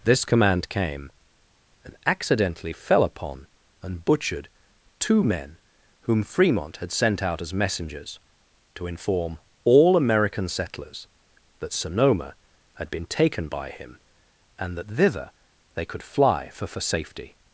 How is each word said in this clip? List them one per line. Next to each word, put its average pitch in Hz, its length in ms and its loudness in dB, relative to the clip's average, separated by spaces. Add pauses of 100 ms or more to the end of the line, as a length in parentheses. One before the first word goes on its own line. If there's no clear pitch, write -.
This - 220 4
command 98 420 4
came, 71 440 -4 (720)
and - 80 -18 (140)
accidentally 101 680 -2
fell 175 300 4
upon 73 420 -6 (380)
and 90 200 -8
butchered 147 440 -2 (500)
two 220 260 2
men 82 340 -2 (440)
whom 110 220 0
Fremont 101 540 0
had 92 140 -10
sent 107 300 0
out 87 220 -4
as 82 120 -8
messengers 85 680 -4 (540)
to 90 100 -10
inform 87 540 -4 (260)
all 156 320 6
American 107 520 2
settlers - 580 -10 (540)
that 78 120 -8
Sonoma 92 600 0 (400)
had - 180 -8
been 82 140 -6
taken 120 420 0
by 69 220 -8
him, 62 300 -16 (600)
and 90 180 -6
that 95 140 -10
thither 117 400 0 (440)
they 85 100 -4
could - 180 -10
fly 101 500 2
for 101 140 -8
for - 140 -8
safety. - 560 -6 (160)